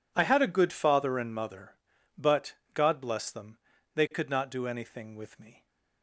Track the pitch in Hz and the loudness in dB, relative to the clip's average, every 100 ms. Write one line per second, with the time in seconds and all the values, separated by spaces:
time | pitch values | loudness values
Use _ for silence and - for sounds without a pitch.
0 | _ - 165 277 262 185 180 - 151 143 | _ -2 2 4 4 2 2 2 4 4
1 | 135 127 117 110 110 95 98 _ _ _ | 2 -4 -4 -6 -6 -8 -20 _ _ _
2 | _ - 147 147 - - _ - 151 147 | _ 0 2 2 0 -20 _ 0 2 0
3 | 127 110 - 113 104 113 _ _ _ 156 | -4 -4 -4 -12 -16 -20 _ _ _ -2
4 | 151 - 139 135 135 131 123 120 113 123 | 0 0 -2 -2 -2 -4 -4 -6 -10 -12
5 | 110 107 110 - 107 - _ _ _ _ | -14 -12 -14 -16 -20 -20 _ _ _ _